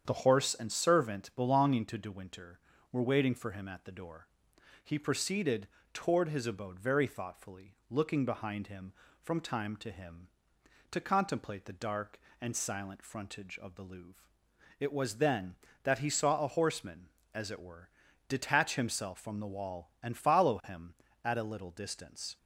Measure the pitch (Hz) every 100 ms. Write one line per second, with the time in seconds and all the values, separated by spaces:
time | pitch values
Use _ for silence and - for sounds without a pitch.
0 | - 127 131 131 - - 113 - - 170
1 | 117 101 - - 127 135 139 123 107 113
2 | 107 95 92 - 87 87 _ _ _ 123
3 | 120 139 131 120 117 101 95 92 - 95
4 | 87 80 - _ _ _ - - - 151
5 | 147 131 - 196 160 110 101 _ _ -
6 | - 175 165 147 117 101 98 92 113 139
7 | 131 - 92 - - 92 95 _ _ 127
8 | 156 151 123 110 107 104 98 98 92 -
9 | - _ - 165 - 120 104 107 113 90
10 | 90 85 90 _ _ _ _ - _ 175
11 | - 196 190 117 - 98 - 92 110 104
12 | 104 - - _ 120 120 - 98 98 98
13 | - 110 95 - 95 - 98 87 95 92
14 | 90 98 _ _ _ _ - _ 139 143
15 | 131 110 151 120 92 - - _ - 135
16 | 147 - 143 151 143 - 160 - 95 85
17 | 90 _ _ 107 101 104 90 85 90 _
18 | _ _ _ 131 - 147 151 - 117 -
19 | 101 92 113 104 104 98 95 90 85 _
20 | 117 120 151 165 170 101 - 90 85 -
21 | _ _ 120 117 107 107 92 85 101 -
22 | 82 - - -